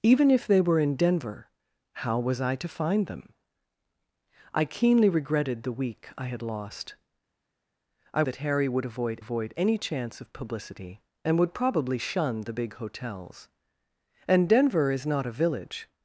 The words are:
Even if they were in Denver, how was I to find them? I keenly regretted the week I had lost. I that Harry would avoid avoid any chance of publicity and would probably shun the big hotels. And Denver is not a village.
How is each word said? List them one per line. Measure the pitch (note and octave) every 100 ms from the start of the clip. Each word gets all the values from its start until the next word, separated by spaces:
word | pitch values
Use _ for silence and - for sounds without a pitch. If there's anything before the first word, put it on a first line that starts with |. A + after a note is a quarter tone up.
Even | A3+ B3 C#4
if | C4 -
they | F#3+
were | F3 E3
in | D3
Denver, | C3+ F3 F3+ A2+ G#2+ - _ _ _ _
how | - B2 A#2
was | B2 B2
I | B2+
to | C3 E3+
find | - D#3+ G#3
them? | D#3 D#2 - _ _ _ _ _ _ _ _ _ _ _ -
I | -
keenly | D3+ - A#3+ A#3+ G#3+
regretted | E3 C#3 D3+ C3+ A#2
the | B2+
week | A#2+ C3 G#2+ - -
I |
had | B2+ A#2+
lost. | A#2 A2 G2+ - - - _ _ _ _ _ _ _ _ _ _ _
I | -
that | C#3+ B2
Harry | D3 C#3+ C#3
would | B2 B2
avoid | A#2 A#2+ A2+
avoid | - A#2 A2 -
any | G3 A3
chance | - C#3+ A#2+ -
of | -
publicity | - A#2 A2 - - F2+ F#2+ _ _
and | D#3+ E3
would | E3+
probably | - B3+ F#3 C3 B2+
shun | - F#3 D3 A2
the | G#2+
big | A2+ A#2
hotels. | - A2 - B2 G2 F#2 - - _ _ _ _ _ _ _ -
And | F#3 F3
Denver | A3+ C#4 F#3 C#3
is | C3+ C#3+
not | C#3+ B2+
a |
village. | A#2 E3 B2 - - - _